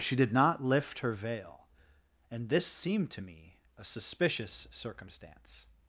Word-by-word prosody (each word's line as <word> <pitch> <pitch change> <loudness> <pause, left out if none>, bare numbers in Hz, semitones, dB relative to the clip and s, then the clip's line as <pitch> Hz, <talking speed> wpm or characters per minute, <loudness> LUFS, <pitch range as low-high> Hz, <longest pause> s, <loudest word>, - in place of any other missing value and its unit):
"She 130 - +2
did 130 -4 +4
not 135 +3 +5
lift 135 +3 +2
her 120 -3 -1
veil, 110 0 -8 0.6
and 115 -1 -7
this 165 +4 +4
seemed 185 -1 0
to 105 - -8
me 85 -2 -16 0.2
a - - -19
suspicious - - -1
circumstance." 60 -1 -12
120 Hz, 145 wpm, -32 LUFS, 95-140 Hz, 0.6 s, not